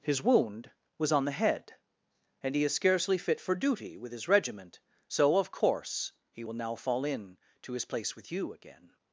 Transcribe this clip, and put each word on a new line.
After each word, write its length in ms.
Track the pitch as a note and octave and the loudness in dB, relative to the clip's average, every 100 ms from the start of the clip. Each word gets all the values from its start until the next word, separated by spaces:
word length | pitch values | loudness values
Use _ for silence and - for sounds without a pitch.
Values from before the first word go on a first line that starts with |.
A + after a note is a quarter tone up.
His 220 | - C3+ | -2 0
wound 480 | F3 A#3+ A2+ G#2 - _ _ _ | 4 4 4 -6 -14 _ _ _
was 140 | D3+ | 2
on 140 | D3 | 2
the 120 | C#3 C#3 | 2 0
head, 360 | G#3 A2 - - _ _ _ _ _ _ | 0 0 -6 -20 _ _ _ _ _ _
and 140 | C3+ | -4
he 80 | C#3+ | 0
is 100 | D3 | 0
scarcely 460 | - F#3+ F#3 - F#3 | 2 2 2 0 0
fit 200 | - D#3 | 0 -2
for 140 | - | 0
duty 440 | F3+ C#4 A#3+ G2+ E2+ | 0 0 0 -4 -10
with 140 | A#2 | -8
his 160 | A#2 - | -8 4
regiment, 520 | G3+ C#3 G#2 F#2 - _ _ _ | 4 4 -10 -14 -20 _ _ _
so 300 | - D3 F#3 | 4 6 4
of 140 | F#3 | 0
course 640 | - F#3 F#2 - - - _ _ | 2 2 2 -4 -8 -8 _ _
he 120 | - | -10
will 120 | A2 | -8
now 240 | A#2 A#2 A#2 | -6 -6 -4
fall 280 | - B2 | -2 0
in 320 | C#3+ C3 G2 F2+ _ _ | 0 -4 -8 -18 _ _
to 100 | - | -8
his 120 | B2 | -6
place 300 | - B2 G#2 | -4 -4 -4
with 160 | - - | -10 -8
you 220 | F3+ D3+ | -6 -6
again." 380 | E2 D#2+ C#2 - _ _ | -8 -16 -20 -20 _ _